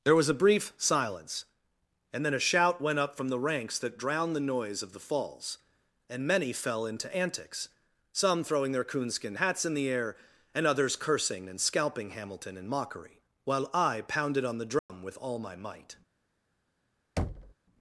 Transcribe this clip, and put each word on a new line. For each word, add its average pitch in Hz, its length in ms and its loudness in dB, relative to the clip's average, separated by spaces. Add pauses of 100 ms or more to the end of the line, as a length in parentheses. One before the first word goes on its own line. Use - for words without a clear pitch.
There 151 120 8
was 156 140 6
a 139 100 2
brief 202 380 6
silence, 104 680 0 (640)
and 135 140 -2
then 147 80 2
a 131 60 0
shout 175 420 4
went 151 160 2
up 143 180 0
from 131 140 -2
the 127 80 0
ranks 127 400 -2
that 117 220 -4
drowned 156 360 0
the 143 140 0
noise 110 320 -2
of 92 120 -10
the 101 60 -12
Falls, - 600 -4 (500)
and 127 160 -4
many 156 280 2
fell 113 340 -2
into - 280 -6
antics, 180 540 -4 (420)
some 175 320 2
throwing 139 280 0
their 127 120 0
coonskin 120 520 -2
hats 180 320 0
in 165 100 0
the 139 140 0
air, 120 260 -2 (400)
and 160 120 2
others 135 280 4
cursing 104 540 -2
and 95 100 -12
scalping 147 520 0
Hamilton 98 460 -10
in 92 120 -10
mockery, 117 540 -6 (200)
while 135 320 0
I 135 320 2
pounded 143 380 0
on 117 140 -2
the 117 60 -4
drum 110 380 -4
with 95 140 -10
all 127 220 -6
my 95 180 -8
might. 95 400 -14 (1800)